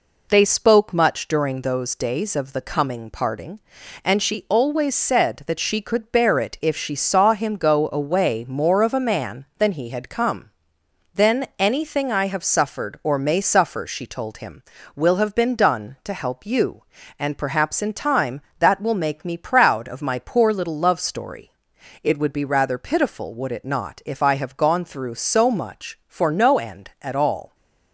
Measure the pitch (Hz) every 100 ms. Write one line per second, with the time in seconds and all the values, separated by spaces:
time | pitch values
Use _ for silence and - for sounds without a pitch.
0 | _ _ _ 208 202 - 226 214 - 170
1 | 160 - - 151 143 131 131 127 123 -
2 | 120 135 208 147 135 135 - - 139 120
3 | 113 - 120 107 98 214 _ - - -
4 | - 202 - 214 _ 220 285 294 294 -
5 | - 247 135 110 - 165 - 214 - 233
6 | 220 233 233 143 110 - 160 151 - 143
7 | - 185 208 214 214 208 156 151 151 143
8 | 143 180 170 113 123 135 160 190 226 262
9 | 247 180 113 120 139 _ 214 156 120 123
10 | 127 - 233 107 - _ _ _ _ _
11 | _ - 208 247 277 - 196 269 311 285
12 | 269 202 196 185 - - 143 - 107 -
13 | 156 143 139 175 - 202 165 113 85 -
14 | 113 - 110 - 104 71 _ - - -
15 | 165 180 214 214 233 233 185 117 107 135
16 | - 185 131 127 208 254 139 - _ -
17 | - - 147 147 139 151 151 - 214 208
18 | 294 262 135 135 _ _ 170 202 220 208
19 | 156 151 180 170 - 254 185 113 120 131
20 | 143 127 - 240 220 202 170 151 180 170
21 | - - 104 57 - _ _ _ - -
22 | - 143 147 147 139 139 135 127 - 330
23 | 285 - 90 113 131 120 131 139 90 -
24 | - 135 139 139 135 - 151 175 175 139
25 | 123 117 - 220 240 208 107 - - -
26 | _ - 165 165 240 277 117 92 98 _
27 | 139 135 143 98 - _ _ _ _